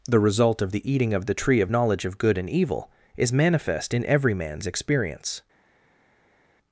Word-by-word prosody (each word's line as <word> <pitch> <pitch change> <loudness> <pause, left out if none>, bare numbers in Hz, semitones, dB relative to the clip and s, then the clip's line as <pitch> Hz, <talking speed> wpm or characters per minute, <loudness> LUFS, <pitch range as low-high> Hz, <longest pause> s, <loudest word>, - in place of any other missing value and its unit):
The 120 -3 +4
result 110 +1 +3
of 95 - -4
the 105 +6 -4
eating 125 -5 +1
of 95 -1 -3
the 100 - 0
tree 130 -4 +3
of - - -1
knowledge 115 -4 +1
of 95 +1 -6
good 110 -3 +2
and 90 0 -5
evil 180 +5 -2 0.3
is 125 0 +1
manifest 155 0 +1
in 120 -1 0
every 135 -6 +2
man's 80 -4 -7
experience. 120 +6 -3
115 Hz, 180 wpm, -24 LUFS, 100-130 Hz, 0.3 s, The